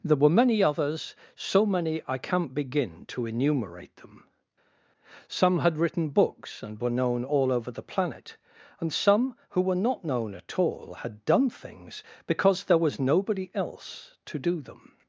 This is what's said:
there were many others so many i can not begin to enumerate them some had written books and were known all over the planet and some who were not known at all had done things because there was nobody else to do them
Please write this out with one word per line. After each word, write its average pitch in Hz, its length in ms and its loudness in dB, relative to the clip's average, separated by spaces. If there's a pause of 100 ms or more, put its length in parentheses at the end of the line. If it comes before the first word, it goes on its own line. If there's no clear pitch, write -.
there 151 140 4
were 147 140 6
many 220 320 4
others 151 520 -2 (200)
so - 280 2
many 170 440 0
i 131 100 -2
can 180 240 -2
not 151 140 -4
begin 131 500 -2
to 120 220 -4
enumerate 113 720 -2
them - 280 -20 (1000)
some 180 340 2
had 156 180 2
written 160 320 0
books - 520 0
and 107 160 -10
were 120 120 0
known 123 340 0
all 135 260 2
over 123 200 -2
the - 100 -10
planet - 560 -6 (420)
and 165 140 -4
some 233 420 2 (160)
who 185 120 0
were 185 180 0
not 226 240 -2
known 117 300 -2
at - 240 -8
all 87 420 -2
had 107 240 -10
done 220 240 4
things 87 540 -12 (240)
because 185 380 2
there 170 120 6
was 156 220 2
nobody 185 560 0
else - 680 -8
to - 160 -8
do 175 200 -2
them - 360 -18 (120)